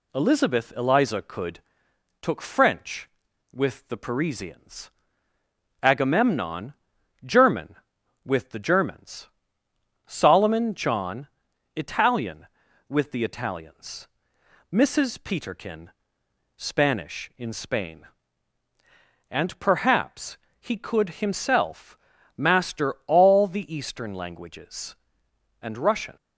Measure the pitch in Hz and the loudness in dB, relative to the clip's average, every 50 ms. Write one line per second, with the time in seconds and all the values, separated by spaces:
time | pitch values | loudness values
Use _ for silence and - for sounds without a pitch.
0 | _ _ - 131 151 226 302 285 285 185 123 117 113 - - 120 123 127 131 139 | _ _ -4 0 2 2 4 4 2 2 2 -2 -2 -4 -8 -4 2 4 4 4
1 | 143 117 107 98 - - - 110 92 85 87 - _ _ _ _ _ _ _ _ | 4 2 -2 -6 -6 -8 -8 -6 -6 -6 -6 -10 _ _ _ _ _ _ _ _
2 | _ _ _ _ - - 147 - - - - - 269 185 113 - _ - - - | _ _ _ _ -6 -6 -6 -6 -8 -4 4 4 4 4 4 -2 _ -14 -14 -14
3 | - _ _ _ _ _ _ _ _ _ - 123 135 135 - - _ _ 120 - | -14 _ _ _ _ _ _ _ _ _ -2 0 0 0 0 -6 _ _ -10 -8
4 | - - 120 131 160 170 123 95 98 85 - - _ _ - - - - _ _ | -6 -6 -4 -2 -2 -4 -4 -6 -10 -12 -12 -18 _ _ -20 -20 -20 -20 _ _
5 | _ _ _ _ _ _ _ _ _ _ _ _ _ _ _ _ - 131 139 - | _ _ _ _ _ _ _ _ _ _ _ _ _ _ _ _ 4 4 4 4
6 | 139 131 147 196 247 254 185 120 90 82 82 87 101 135 - _ _ _ _ _ | 2 2 2 2 2 2 0 0 -4 -4 -6 -8 -10 -12 -16 _ _ _ _ _
7 | _ _ _ _ - 127 - 247 262 240 135 92 76 78 90 - _ _ _ _ | _ _ _ _ -12 2 4 4 4 4 2 -2 -8 -12 -20 -20 _ _ _ _
8 | _ _ _ _ _ 120 135 123 - _ - 107 101 - 170 190 175 107 - - | _ _ _ _ _ -2 -2 -2 -2 _ -12 -6 0 2 2 2 2 0 -6 -12
9 | - - - - - _ _ _ _ _ _ _ _ _ _ _ _ _ _ _ | -20 -20 -18 -18 -20 _ _ _ _ _ _ _ _ _ _ _ _ _ _ _
10 | _ - - - - 151 160 185 208 214 220 226 233 226 190 - - 147 117 104 | _ -16 -2 4 6 8 8 8 6 4 2 0 -2 -4 -4 -4 -2 -2 -2 0
11 | 92 90 95 123 143 _ _ _ _ _ _ _ _ _ _ 156 151 - - - | -2 -4 -6 -8 -12 _ _ _ _ _ _ _ _ _ _ -10 -10 -4 2 4
12 | 208 247 247 190 117 92 78 78 80 _ _ _ _ _ _ _ _ _ 135 147 | 4 4 4 2 -2 -4 -8 -12 -20 _ _ _ _ _ _ _ _ _ -2 -2
13 | 139 - - 120 113 107 - - 127 110 92 85 80 78 - _ - - - - | -2 0 -2 -4 -4 -4 -4 -4 -6 -6 -6 -6 -12 -16 -20 _ -18 -16 -16 -16
14 | - _ _ _ _ _ _ _ _ _ _ _ _ _ - 202 285 - - 302 | -18 _ _ _ _ _ _ _ _ _ _ _ _ _ 2 2 2 2 2 0
15 | 277 247 - - _ - 196 160 - - 90 - - 98 80 80 82 92 _ _ | 0 -2 -4 -12 _ -6 -6 -6 -6 -10 -14 -12 -12 -14 -14 -14 -16 -20 _ _
16 | _ _ _ _ _ _ _ _ _ _ _ _ - - - - 143 143 131 98 | _ _ _ _ _ _ _ _ _ _ _ _ -12 -4 0 2 2 2 2 -2
17 | 76 78 - - - - _ - 123 117 107 - - - 131 113 95 82 80 76 | -4 -10 -12 -14 -14 -16 _ -10 -8 -8 -8 -10 -6 -4 -4 -4 -4 -6 -12 -18
18 | - - _ _ _ _ _ _ _ _ _ _ _ _ _ _ _ _ _ _ | -20 -20 _ _ _ _ _ _ _ _ _ _ _ _ _ _ _ _ _ _
19 | _ _ _ _ _ _ - 131 165 180 - _ - 202 180 156 - 254 247 170 | _ _ _ _ _ _ -4 -2 -2 -2 -6 _ 2 2 2 2 4 2 2 2
20 | 73 - _ - - - - _ _ _ _ _ _ - 240 202 - - - 220 | 0 -6 _ -16 -16 -16 -16 _ _ _ _ _ _ -8 -8 -8 -6 -2 0 0
21 | 208 175 156 - 214 202 190 - - - 262 202 95 80 - - - - - _ | 0 -2 -4 -6 -4 -4 -4 -4 -2 0 2 2 2 -2 -6 -16 -20 -20 -20 _
22 | _ _ _ _ _ _ _ - 139 160 185 185 175 - - - 151 135 - _ | _ _ _ _ _ _ _ -2 2 4 4 2 2 -2 -4 -2 -2 -2 -2 _
23 | _ - 156 175 185 196 196 196 208 190 165 208 185 - 160 147 131 - - - | _ 2 6 8 8 8 8 6 4 2 -2 -6 -6 -6 -8 -8 -8 -8 -10 -10
24 | 120 107 98 92 87 87 87 85 85 85 - 82 80 _ - - - - - _ | -8 -8 -6 -8 -8 -8 -10 -12 -14 -16 -16 -18 -18 _ -14 -14 -14 -14 -16 _
25 | _ _ _ _ _ _ _ _ _ _ _ _ - 117 110 113 143 202 220 - | _ _ _ _ _ _ _ _ _ _ _ _ -12 -10 -8 0 0 0 0 0
26 | - - - _ _ _ _ | -6 -12 -16 _ _ _ _